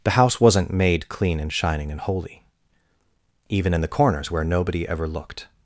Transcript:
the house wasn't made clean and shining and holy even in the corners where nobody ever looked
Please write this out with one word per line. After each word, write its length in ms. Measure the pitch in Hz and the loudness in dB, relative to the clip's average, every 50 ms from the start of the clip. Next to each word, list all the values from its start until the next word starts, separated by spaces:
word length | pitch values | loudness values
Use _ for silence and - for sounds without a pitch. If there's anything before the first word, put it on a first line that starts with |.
| _ | _
the 80 | 104 | 0
house 300 | 98 127 127 123 - - | 4 4 4 4 4 6
wasn't 320 | 120 117 95 98 85 - 92 | 6 6 6 6 0 0 0
made 360 | 92 95 90 87 82 - _ | 2 2 2 2 0 -2 _
clean 300 | - - 104 90 82 78 | -6 -2 -2 0 0 -2
and 140 | 76 78 - | -4 -6 -4
shining 380 | - - 82 78 76 73 73 | -2 -2 -2 -2 -2 -4 -8
and 80 | 76 78 | -8 -6
holy 440 | - - 95 92 82 - - - _ _ _ _ _ _ _ _ _ _ _ _ _ _ _ _ _ _ _ _ _ _ | -6 -4 -4 -4 -6 -10 -16 -20 _ _ _ _ _ _ _ _ _ _ _ _ _ _ _ _ _ _ _ _ _ _
even 240 | 107 98 87 90 87 | -2 0 2 2 2
in 80 | 82 | 0
the 60 | 80 | 0
corners 440 | 78 - - 143 131 87 71 71 - | -2 0 2 2 2 2 -2 -4 -4
where 120 | 85 80 78 | -4 -2 0
nobody 440 | 80 87 90 90 92 85 85 85 | 0 0 0 0 0 -2 -4 -4
ever 200 | - 87 80 82 | -4 -4 -4 -4
looked 400 | 78 80 82 - - - - - _ _ _ _ | -6 -6 -8 -10 -12 -18 -20 -20 _ _ _ _